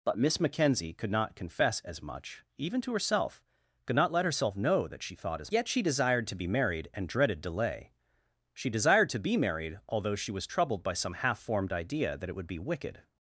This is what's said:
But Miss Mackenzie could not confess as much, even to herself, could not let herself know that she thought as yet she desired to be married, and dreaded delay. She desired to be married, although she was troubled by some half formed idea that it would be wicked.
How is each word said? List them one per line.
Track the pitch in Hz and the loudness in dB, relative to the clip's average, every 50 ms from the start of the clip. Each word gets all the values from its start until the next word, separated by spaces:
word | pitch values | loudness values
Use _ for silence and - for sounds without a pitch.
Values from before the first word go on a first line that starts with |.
| _ | _
But | 110 - | 0 2
Miss | 98 123 160 - - | 4 2 2 4 2
Mackenzie | 175 143 - - 156 143 127 - 85 82 82 | 0 0 2 4 4 4 4 2 0 -6 -6
could | - - 104 | -6 -2 0
not | 101 110 110 - - | 2 2 0 0 -4
confess | - 95 85 - - 147 135 - - | -8 -10 -8 0 2 2 2 2 -2
as | - - 78 - | -8 -10 -12 -10
much, | - 73 64 71 - - - - _ _ _ | -10 -10 -10 -10 -10 -14 -16 -16 _ _ _
even | - 139 175 220 262 | -6 -6 -2 -2 -2
to | 247 254 240 | -2 0 -2
herself, | 202 - - 214 196 - - - - _ _ _ _ _ _ _ _ _ | -2 0 2 2 2 0 -2 -4 -12 _ _ _ _ _ _ _ _ _
could | - 120 | 0 4
not | 131 165 175 | 4 4 4
let | 160 175 185 | 4 2 2
herself | 175 143 - 135 107 98 | 2 0 2 0 0 0
know | 98 104 151 190 165 92 | 0 2 2 2 2 2
that | 76 71 69 - | -2 -6 -10 -10
she | - 90 | -10 -10
thought | - - 98 80 76 | -6 -4 -4 -4 -4
as | 73 - 202 | -4 -2 -2
yet | 226 240 - | 0 0 0
she | - 254 208 | -2 0 2
desired | 170 131 135 127 127 123 120 113 - | 2 2 2 2 4 4 2 0 -2
to | 110 | -4
be | 87 90 | -4 0
married, | 87 101 135 131 98 85 80 78 - - | 0 2 2 2 2 0 -2 -6 -6 -6
and | 104 95 | -6 -4
dreaded | 85 - 117 143 123 95 78 | -2 2 4 4 4 2 -2
delay. | - 90 82 95 117 104 64 55 - - _ _ _ _ _ _ _ _ _ _ _ _ _ | -4 -4 -2 0 -2 -2 -2 -6 -12 -18 _ _ _ _ _ _ _ _ _ _ _ _ _
She | - - 139 | -6 -4 -2
desired | 107 113 104 151 190 220 202 - | 0 2 4 6 6 6 4 4
to | - 113 | 0 -2
be | 92 185 233 | 0 0 2
married, | 220 135 95 80 80 80 80 85 101 _ | 2 2 2 0 -2 -4 -6 -8 -10 _
although | - 113 107 95 107 104 | -4 -4 -2 0 0 -2
she | 101 - - | -2 -4 -4
was | 101 95 - | -4 -6 -6
troubled | - - - 175 143 113 90 - | -4 0 0 0 0 0 -2 -2
by | 95 90 | -2 -2
some | - - 95 87 | -2 -4 -4 -4
half | - - 127 110 - | -2 -2 -2 -2 -2
formed | - - 113 101 95 92 | -4 -2 0 0 0 0
idea | 92 87 82 90 139 156 131 - 71 | -2 -4 -4 -4 -2 -2 0 -2 -2
that | 71 90 90 | -4 -6 -6
it | 90 | -6
would | 95 90 | -6 -6
be | 85 92 78 | -6 -8 -6
wicked. | 90 139 170 - - - - - - _ _ _ | -4 -6 -6 -4 -6 -10 -10 -12 -20 _ _ _